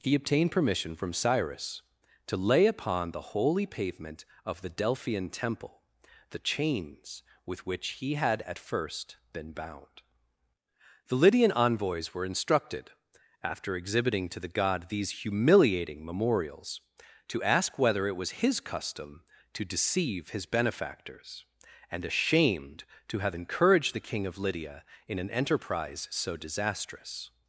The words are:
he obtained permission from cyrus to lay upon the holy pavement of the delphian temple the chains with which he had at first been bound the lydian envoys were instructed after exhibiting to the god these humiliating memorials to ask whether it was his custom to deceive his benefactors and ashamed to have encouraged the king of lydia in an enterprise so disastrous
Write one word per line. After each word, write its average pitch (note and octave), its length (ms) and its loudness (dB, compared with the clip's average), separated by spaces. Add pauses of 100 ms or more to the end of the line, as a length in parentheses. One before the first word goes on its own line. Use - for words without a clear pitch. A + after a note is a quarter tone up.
he C3+ 140 2
obtained D3 360 2
permission G2 440 2
from F2+ 180 -4
cyrus G2 680 0 (440)
to F#2+ 120 -2
lay B2 280 6
upon F2+ 460 -2
the - 240 -10
holy D#3+ 300 2
pavement D#2+ 580 -6 (220)
of F#2 160 -6
the F#2 80 -6
delphian G#2 600 -2
temple - 520 -6 (480)
the E2+ 80 -10
chains G#2 840 -4 (220)
with F2+ 220 -6
which F#2 220 -4
he C3+ 260 -4
had B2+ 280 0
at - 160 -8
first - 600 -6 (140)
been D#2+ 200 -10
bound D#2 520 -14 (1040)
the B2+ 80 2
lydian G3+ 360 8
envoys G#2 600 2
were F2+ 100 -2
instructed F#2 680 0 (500)
after F2+ 340 -4
exhibiting G2+ 540 0
to - 100 -10
the F2 80 -8
god F#2 420 0
these G#2 320 -4
humiliating G2+ 840 4
memorials F2+ 760 -2 (460)
to A2 140 -4
ask A#2+ 380 2
whether G#2 260 4
it G2+ 100 0
was F2+ 260 -4
his B3 180 2
custom D2+ 640 -8 (300)
to G#2+ 100 -4
deceive G2 680 0
his G2 160 -6
benefactors - 1000 -4 (440)
and F2 160 -6
ashamed E2 800 2 (240)
to G#2+ 100 -4
have F#2+ 160 0
encouraged D#3+ 600 4
the A2+ 60 -4
king G2+ 260 -4
of F2+ 120 -6
lydia E2 460 -4 (240)
in G#2 100 -4
an F#2+ 140 -4
enterprise G2 760 -2
so - 260 -2
disastrous - 960 -6 (160)